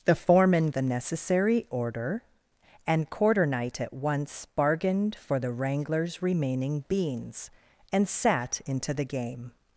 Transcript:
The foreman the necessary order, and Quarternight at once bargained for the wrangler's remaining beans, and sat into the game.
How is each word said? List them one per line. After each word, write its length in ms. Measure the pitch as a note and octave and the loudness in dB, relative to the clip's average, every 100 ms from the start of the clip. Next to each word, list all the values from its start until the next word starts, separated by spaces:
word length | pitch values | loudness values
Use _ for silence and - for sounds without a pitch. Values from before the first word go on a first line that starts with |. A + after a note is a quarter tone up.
The 100 | - | 4
foreman 560 | E3 - F3+ F#3+ E3+ D#3+ | 2 6 6 8 4 2
the 100 | C3+ | 0
necessary 840 | C3 A#2+ - - - F#3 G3+ A#3 - | 0 -2 -4 -8 0 2 4 0 0
order, 540 | B2 A#2 A#2 A#2+ G#3+ _ _ _ _ _ - | -4 -4 -4 -4 -6 _ _ _ _ _ -10
and 240 | - D#3+ D#3 | -2 -2 -2
Quarternight 720 | - G#3+ G#3+ D3+ B2+ B2 - | 0 2 4 2 0 -4 -4
at 120 | B2 | -8
once 540 | - D3 C#3+ D3 - - | -4 -2 -2 -4 -10 -8
bargained 600 | - D3 D#3+ F#3 F#3+ G#3 G#3 | 0 2 2 0 0 -2 -4
for 200 | - C3+ | -4 -2
the 120 | B2 | -2
wrangler's 680 | A#2+ C3+ C#3+ D3 D#3 E3+ - | -2 -2 -2 -2 -2 -2 -2
remaining 640 | F#3 F3 C3+ C3 C3 D3 - | -2 0 0 0 -2 -4 -2
beans, 640 | G3 E3 A#2+ A#2 - - - _ _ _ | -2 -2 -4 -10 -14 -18 -20 _ _ _
and 160 | G3 G3+ | 0 0
sat 540 | - A#3+ D3 B2 - | 0 2 2 -2 -8
into 280 | - C3+ - | -4 -4 -2
the 120 | C#3+ | -4
game. 500 | C3+ C3 A#2+ B2 A#2+ _ _ | -2 -4 -6 -8 -14 _ _